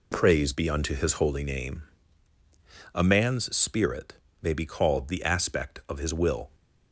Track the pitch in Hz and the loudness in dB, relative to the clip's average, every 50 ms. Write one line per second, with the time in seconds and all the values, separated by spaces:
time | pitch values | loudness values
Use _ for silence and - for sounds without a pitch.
0 | _ _ - - - 98 85 76 71 69 69 - 82 80 73 76 76 - 73 69 | _ _ -2 4 6 6 6 6 4 0 -2 -2 -2 0 0 -2 -2 -2 -2 -2
1 | - 73 - - 82 76 69 69 71 69 67 65 64 65 67 76 73 _ _ _ | 0 -2 0 0 0 0 0 -2 -4 -4 -6 -6 -6 -8 -10 -12 -14 _ _ _
2 | _ _ _ _ _ _ _ _ _ _ _ _ _ _ - - - - - - | _ _ _ _ _ _ _ _ _ _ _ _ _ _ -20 -20 -20 -10 -2 2
3 | 90 92 101 101 113 123 131 123 - - - - - - - 110 101 67 62 71 | 4 4 6 4 4 2 -2 -2 -4 -4 -2 -4 -4 -2 0 0 0 0 -2 -6
4 | - - - - _ _ _ _ - 85 78 73 80 78 - - 92 78 71 71 | -12 -14 -20 -20 _ _ _ _ -2 -2 -2 -2 -4 -6 -2 2 2 2 2 0
5 | 67 71 92 85 - 82 90 90 - - - 69 65 - _ - - - 71 71 | -2 -4 -6 -4 0 -2 0 0 -2 -4 -4 -6 -8 -8 _ -20 -12 -10 -8 -6
6 | 76 80 80 80 85 82 67 57 57 - _ _ _ _ _ _ _ _ | -4 -4 -2 0 0 0 0 -2 -8 -12 _ _ _ _ _ _ _ _